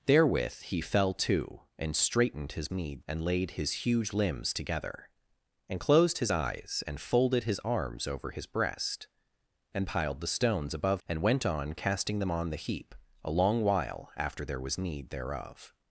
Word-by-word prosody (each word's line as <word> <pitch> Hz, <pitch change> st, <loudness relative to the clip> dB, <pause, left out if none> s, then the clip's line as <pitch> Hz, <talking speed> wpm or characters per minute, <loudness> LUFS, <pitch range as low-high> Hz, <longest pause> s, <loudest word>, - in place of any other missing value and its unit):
Therewith 150 Hz, +1 st, +5 dB
he -, -, -3 dB
fell 95 Hz, +4 st, +3 dB
to, -, -, 0 dB, 0.2 s
and 80 Hz, -1 st, -3 dB
straightened 80 Hz, -, +3 dB
his 75 Hz, -2 st, -4 dB
need, 75 Hz, -8 st, -5 dB
and 80 Hz, +1 st, -4 dB
laid 90 Hz, +1 st, 0 dB
his 75 Hz, -2 st, -2 dB
huge 115 Hz, -3 st, +2 dB
limbs 100 Hz, -10 st, 0 dB
together -, -, -4 dB, 0.6 s
and 95 Hz, -, -4 dB
closed 165 Hz, -, +6 dB
his 120 Hz, -6 st, +1 dB
eyes 80 Hz, -7 st, -1 dB
and 75 Hz, 0 st, -7 dB
folded 125 Hz, +1 st, +3 dB
his 105 Hz, -4 st, -1 dB
arms 110 Hz, -, -2 dB
over 70 Hz, -3 st, -5 dB
his -, -, -8 dB
breast; -, -, -2 dB, 0.7 s
and 95 Hz, -, -1 dB
piled 80 Hz, -6 st, -2 dB
the -, -, -4 dB
stones 95 Hz, -8 st, +1 dB
above 95 Hz, +4 st, 0 dB
and 80 Hz, -1 st, -2 dB
went 120 Hz, +7 st, +3 dB
on 75 Hz, -2 st, -1 dB
casting 100 Hz, +5 st, -1 dB
them 95 Hz, -3 st, 0 dB
on 85 Hz, 0 st, -1 dB
the 75 Hz, -, -4 dB
heap -, -, -6 dB, 0.3 s
a -, -, -4 dB
long 100 Hz, +7 st, +3 dB
while 100 Hz, -8 st, 0 dB
after -, -, -3 dB
there 70 Hz, -2 st, -5 dB
was 65 Hz, +3 st, -2 dB
need 75 Hz, -9 st, -5 dB
thereof. 65 Hz, 0 st, -8 dB
90 Hz, 175 wpm, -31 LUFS, 75-105 Hz, 0.7 s, closed